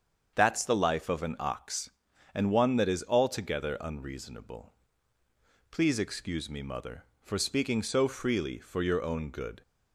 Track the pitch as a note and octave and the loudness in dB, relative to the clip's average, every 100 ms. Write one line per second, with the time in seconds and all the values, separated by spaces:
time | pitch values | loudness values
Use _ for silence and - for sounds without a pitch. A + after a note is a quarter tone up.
0 | _ _ _ - G#2+ - - A2 E2+ D#2+ | _ _ _ 4 4 4 0 2 4 2
1 | - E2+ E2 - D2 A#1+ - - - _ | 0 -2 -2 -4 -4 -4 -8 -10 -10 _
2 | _ _ - G2 G2+ G#2+ B2+ B2 F#2+ F2+ | _ _ -8 0 4 6 6 4 4 2
3 | - A#2+ C3 - F2+ D2+ C#2+ C#2+ D#2+ D2 | 2 4 4 0 -4 -2 -2 -4 -6 -8
4 | C#2 C2 - A#1 G#1 A#1 - _ _ _ | -8 -10 -12 -16 -14 -14 -14 _ _ _
5 | _ _ _ _ _ _ _ - E3 A#2 | _ _ _ _ _ _ _ 0 2 2
6 | F#2+ - - E2 C#2+ D2 C2+ B1 B1 B1 | -2 -4 -4 -4 -4 -8 -6 -8 -8 -14
7 | _ _ - G2+ - C#3 C3 A#2 G#2 C3+ | _ _ -6 -2 0 0 0 0 0 2
8 | C3+ - B2+ A2 C#2+ A#1 - F2+ F2+ F2 | 2 0 0 0 -2 -6 -6 -2 0 0
9 | E2 E2 D2+ C#2 B1 - _ _ _ | 0 -4 -4 -6 -8 -10 _ _ _